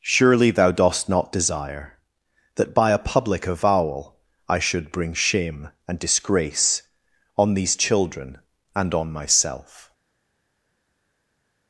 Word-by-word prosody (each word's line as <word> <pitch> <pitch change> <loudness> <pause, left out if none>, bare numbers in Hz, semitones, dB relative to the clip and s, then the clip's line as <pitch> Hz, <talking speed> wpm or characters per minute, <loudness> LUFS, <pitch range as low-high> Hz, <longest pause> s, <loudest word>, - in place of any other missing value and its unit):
Surely 125 -2 +4
thou 90 -4 +4
dost 90 0 +1
not - - -1
desire 75 -6 -4 0.6
that - - -2
by 110 -1 +3
a 105 - +3
public 100 - -2
avowal 85 -6 -1 0.3
I - - 0
should 85 -5 -2
bring 85 -3 -6
shame 80 -2 -1 0.2
and 90 0 -7
disgrace 75 -2 +1 0.6
on 105 0 +3
these 95 -1 0
children 70 -10 -2 0.4
and 95 -4 -3
on 80 -1 -3
myself." 75 -2 0
85 Hz, 115 wpm, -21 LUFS, 75-95 Hz, 0.6 s, Surely